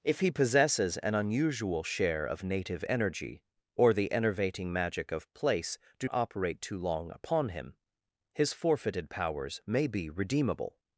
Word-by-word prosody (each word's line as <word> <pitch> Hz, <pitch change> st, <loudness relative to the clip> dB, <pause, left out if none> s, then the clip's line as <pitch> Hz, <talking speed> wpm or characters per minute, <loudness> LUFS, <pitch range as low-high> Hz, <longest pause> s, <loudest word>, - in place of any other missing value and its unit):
If 155 Hz, 0 st, +1 dB
he 185 Hz, -1 st, +4 dB
possesses 140 Hz, -, +4 dB
an 105 Hz, -, -1 dB
unusual 105 Hz, -, +1 dB
share 80 Hz, -1 st, 0 dB
of -, -, -5 dB
native 95 Hz, -1 st, -3 dB
energy, 110 Hz, -10 st, -2 dB, 0.3 s
or 120 Hz, -2 st, +8 dB
the 100 Hz, -2 st, 0 dB
enervating 100 Hz, -5 st, 0 dB
magic 90 Hz, -1 st, -2 dB
of -, -, -6 dB
place -, -, 0 dB, 0.2 s
do 130 Hz, -, -1 dB
operate 115 Hz, -6 st, -1 dB
too 100 Hz, -, -6 dB
long 85 Hz, -2 st, -3 dB
upon 155 Hz, -8 st, -1 dB
him, 80 Hz, -3 st, -10 dB, 0.6 s
his 150 Hz, -1 st, +2 dB
forfeited 105 Hz, -, 0 dB
powers -, -, -4 dB
may 130 Hz, +8 st, +2 dB
be 100 Hz, -, -4 dB
redeemable. 105 Hz, -, -1 dB
105 Hz, 150 wpm, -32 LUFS, 90-130 Hz, 0.6 s, or